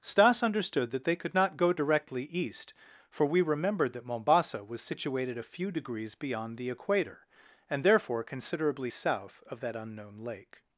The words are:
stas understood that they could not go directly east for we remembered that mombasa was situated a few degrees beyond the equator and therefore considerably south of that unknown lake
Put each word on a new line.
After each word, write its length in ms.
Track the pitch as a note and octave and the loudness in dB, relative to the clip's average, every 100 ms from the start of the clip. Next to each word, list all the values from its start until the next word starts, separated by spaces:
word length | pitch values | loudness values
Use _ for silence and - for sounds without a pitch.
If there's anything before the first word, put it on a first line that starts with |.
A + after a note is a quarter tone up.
stas 400 | - - A3 A#3+ | 2 6 8 6
understood 480 | A#3 G#3 - - A#2+ | 0 0 0 0 0
that 120 | C3+ | -2
they 120 | E3 | -2
could 200 | E3+ E3 | -2 0
not 220 | F#3 F#3+ C#3+ | 2 0 2
go 140 | F3 | 2
directly 540 | F3 C#3+ D3+ - B2+ | 2 2 2 0 -8
east 480 | D3 E3+ C3 - - _ - - _ | -6 -4 -4 -6 -12 _ -20 -20 _
for 160 | - | -2
we 160 | D3 F3 | 2 4
remembered 500 | E3 D3 F#3 G3+ C3 | 2 0 -2 0 -2
that 140 | B2 | -2
mombasa 580 | A#2+ A#2 A2 E3+ D#3+ G#2+ | -6 -4 4 4 4 -8
was 180 | G#2 A#2 | -8 -8
situated 560 | - D#3 D3 C3 B2+ A#2 | -6 -6 -4 -2 -4 -6
a 60 | |
few 260 | A2+ - F#3+ | -10 -8 -4
degrees 460 | E3 B2+ A2+ A2 | -4 -6 -6 -6
beyond 420 | - C#3+ A2+ A2+ A2+ | -8 -6 -4 -6 -6
the 120 | B2 | -8
equator 580 | B2 - G3+ B2+ - _ _ - _ _ | -6 0 0 0 -8 _ _ -20 _ _
and 140 | C#3 | 2
therefore 400 | E3+ G#3+ - A#2 | 6 4 4 -4
considerably 680 | - C3 - D#3 D3+ C3+ B2 | -4 -4 -2 0 0 0 -4
south 540 | - E3+ A2+ G2 - - | -2 0 -2 -6 -20 -14
of 100 | A#2 | -8
that 160 | A#2+ A2+ | -6 -8
unknown 420 | A2 G#2+ G#2 G2+ | -10 -12 -16 -12
lake 440 | A#2 G2+ A#2+ - _ | -10 -12 -16 -20 _